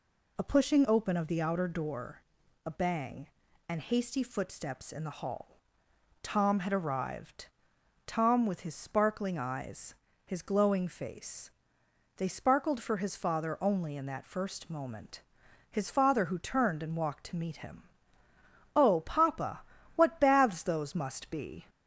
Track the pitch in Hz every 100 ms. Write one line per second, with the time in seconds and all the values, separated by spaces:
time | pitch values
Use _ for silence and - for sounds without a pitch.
0 | _ _ _ - - 285 262 294 269 220
1 | 208 175 156 165 160 170 180 170 151 123
2 | - - _ _ _ _ - - 180 170
3 | 127 - 143 _ _ _ - 165 - 240
4 | 240 - - - 139 - 147 131 - 139
5 | 156 - 139 113 - _ _ _ _ _
6 | _ _ - 214 202 202 175 196 160 131
7 | 127 127 - - - _ _ _ _ _
8 | - - 226 247 226 170 165 - - 214
9 | 214 208 196 170 127 131 131 - - -
10 | _ _ _ 180 - 202 208 196 180 -
11 | 127 - - - - _ _ _ _ _
12 | _ - 185 - 254 277 311 247 - 208
13 | 196 - 185 160 160 156 196 196 165 143
14 | 135 135 - 185 190 - - 156 135 107
15 | 92 - _ _ - - _ - 196 -
16 | 269 240 160 175 - 262 226 156 160 165
17 | 156 - - 170 165 - - - - _
18 | _ _ _ _ _ _ _ 285 262 165
19 | - - 320 - 127 - - - - -
20 | 330 - 277 277 254 175 - 160 147 175
21 | 135 - - 160 87 170 - _